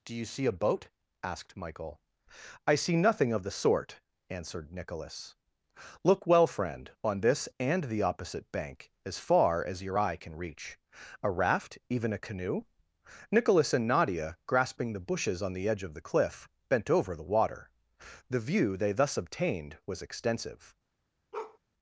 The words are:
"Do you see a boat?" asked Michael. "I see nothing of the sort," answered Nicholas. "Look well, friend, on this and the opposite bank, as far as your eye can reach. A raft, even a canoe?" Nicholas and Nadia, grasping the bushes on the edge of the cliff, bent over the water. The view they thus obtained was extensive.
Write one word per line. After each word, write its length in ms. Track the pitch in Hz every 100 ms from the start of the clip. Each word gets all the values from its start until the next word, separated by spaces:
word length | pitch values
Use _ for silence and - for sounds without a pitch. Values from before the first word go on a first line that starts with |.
"Do 120 | -
you 100 | 117
see 220 | 110 - 131
a 120 | 90
boat?" 300 | 107 180 - _ _ _
asked 340 | 92 85 -
Michael. 460 | - 85 82 80 78 _ _ _ - - -
"I 80 | -
see 220 | 147 -
nothing 360 | 165 190 214 127
of 120 | 110
the 80 | 95
sort," 500 | - 143 90 - - _ _ _
answered 420 | 92 82 90 76
Nicholas. 600 | 90 87 82 76 - - _ _ _ _ - - -
"Look 220 | 165 196
well, 220 | - 170 165
friend, 420 | - 90 65 - _
on 180 | 110 101
this 260 | 113 143 - _
and 240 | 127 185
the 180 | 135 110
opposite 500 | 92 87 90 80 -
bank, 400 | 95 73 65 - _
as 140 | 98 -
far 440 | - 175 101 85
as 200 | - 92
your 160 | 95 95
eye 180 | 101 82
can 200 | - 78
reach. 440 | 87 76 - - _ - - -
A 80 | 104
raft, 480 | 90 92 170 - - _
even 240 | 123 113
a 100 | 101
canoe?" 380 | - 95 92 170 - _ _ _ _ - -
Nicholas 440 | 220 233 185 143
and 120 | 135 113
Nadia, 520 | 139 160 85 78 82 -
grasping 480 | 127 127 - 120
the 100 | 101
bushes 380 | 90 185 113 92
on 100 | 98
the 160 | 92 98
edge 160 | 104
of 80 | 95
the 160 | 76 -
cliff, 400 | 165 101 - - _ _
bent 200 | 123 104
over 240 | 175 107
the 160 | 80 78
water. 400 | 107 98 - - _ _ _ - - _
The 100 | 123
view 380 | 113 202 117 95
they 160 | 104
thus 240 | 101 139 -
obtained 640 | 87 - 175 92 73 -
was 180 | - 87
extensive. 720 | - - 117 117 69 58 - _ _ _ _ _ _ 427 440 _ _ _